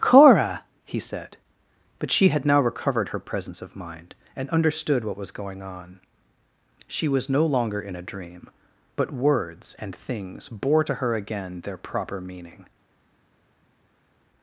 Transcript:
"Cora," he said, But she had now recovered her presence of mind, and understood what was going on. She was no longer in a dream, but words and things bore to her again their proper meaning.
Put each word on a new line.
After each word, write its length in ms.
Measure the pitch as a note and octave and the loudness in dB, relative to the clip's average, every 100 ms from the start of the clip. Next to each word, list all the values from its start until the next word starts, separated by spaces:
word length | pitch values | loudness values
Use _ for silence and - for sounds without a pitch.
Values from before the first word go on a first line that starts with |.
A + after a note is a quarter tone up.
"Cora," 640 | - B3+ D4+ F3+ G#2+ F2+ _ _ | 8 10 10 10 4 -4 _ _
he 160 | - A#2 | -8 -6
said, 380 | - F#2 - - _ _ _ _ _ _ | -6 -8 -10 -18 _ _ _ _ _ _
But 100 | C#3+ | -4
she 200 | - F#3+ | 4 4
had 140 | C#3+ | 4
now 160 | C#3+ C#3+ | 4 4
recovered 500 | B2 - - B2 G2+ | 2 0 0 0 -2
her 100 | G2+ | -6
presence 420 | - G#2 F2+ F2+ | -4 -6 -4 -10
of 140 | F#2 | -10
mind, 400 | G2 E2+ E2 F2 - _ | -10 -12 -12 -18 -20 _
and 140 | - C#3 | -10 0
understood 540 | E3 D#3+ - - C3+ | 2 2 0 0 0
what 100 | A2 | 0
was 140 | G2 G2 | -6 -8
going 320 | - G2+ F#2+ | -8 -8 -8
on. 380 | G2 F#2 F2+ G2 _ _ _ _ _ _ _ _ - | -10 -10 -14 -20 _ _ _ _ _ _ _ _ -10
She 200 | - D#3 | -4 0
was 220 | C3+ B2 | 0 0
no 160 | C3+ | 2
longer 340 | D#3+ C3+ A#2 G2+ | 2 2 0 -4
in 160 | G2 | -6
a 60 | F2+ | -10
dream, 480 | F#2 G2 F2 F2 - _ _ _ _ | -10 -10 -12 -14 -20 _ _ _ _
but 180 | - C3 | -4 -4
words 600 | B2+ C#3 C3 E2+ E2+ - - | 0 2 2 -2 -10 -16 -10
and 180 | G2+ | -10
things 540 | - - A#2 F#2+ G2 - | -10 -8 -8 -8 -12 -12
bore 340 | G#2+ C3+ D#3 | -6 0 2
to 120 | D3+ | 2
her 200 | C3 B2 | -2 -2
again 440 | A2+ G2 G#2 F#2 F2+ | -2 -4 -6 -6 -8
their 160 | G2+ F#2 | -8 -10
proper 440 | - A2+ F#2 G2 | -6 -6 -6 -8
meaning. 480 | F2+ F2+ F2 F2+ F2+ _ _ _ _ _ _ _ _ _ _ _ _ _ _ _ _ _ | -10 -12 -14 -18 -20 _ _ _ _ _ _ _ _ _ _ _ _ _ _ _ _ _